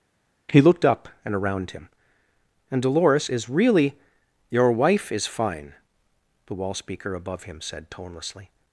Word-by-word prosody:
He 145 - +9
looked 175 +2 +5
up - - +2 0.2
and 105 - -4
around 95 -2 -4
him. - - -17 0.8
"And 130 -1 -1
Dolores 145 +2 +3
is 120 -2 -4
really" 160 - +3 0.5
"Your 120 0 +3
wife 190 - +1
is 105 -1 -2
fine," 75 -11 -6 0.7
the 105 - -10
wall 95 0 -6
speaker 100 0 -9
above 90 0 -10
him - - -16
said 80 +2 -11
tonelessly. 90 +2 -13
105 Hz, 145 wpm, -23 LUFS, 95-140 Hz, 0.8 s, He